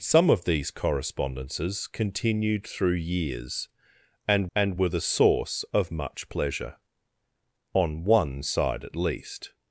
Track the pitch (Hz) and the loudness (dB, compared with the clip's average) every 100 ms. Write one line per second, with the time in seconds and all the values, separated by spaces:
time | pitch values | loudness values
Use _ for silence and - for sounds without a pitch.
0 | - 160 180 104 - 80 69 - 82 71 | 4 4 6 4 2 0 -2 -2 0 0
1 | 67 - 67 65 67 - 85 101 - - | -4 -4 -4 -4 -8 -4 -4 -4 -10 -2
2 | 104 - 117 107 107 107 - - 92 90 | -2 0 0 2 0 0 -4 0 2 2
3 | 82 90 78 60 62 - - _ _ _ | 0 0 0 -4 -6 -10 -10 _ _ _
4 | _ _ - 101 92 104 101 90 92 85 | _ _ 0 0 2 0 0 2 0 0
5 | - - 117 67 60 - - 107 92 78 | -2 4 4 4 -2 -8 -2 -2 0 -4
6 | 71 - - 87 71 - 60 - _ _ | -6 -8 -8 -4 -2 -4 -10 -12 _ _
7 | _ _ _ _ _ _ _ 95 82 78 | _ _ _ _ _ _ _ 2 2 0
8 | 90 110 76 67 69 - 69 58 - 80 | 4 4 4 -4 -4 -2 0 -2 -6 -2
9 | 87 65 - - - _ _ | -2 -2 -10 -16 -18 _ _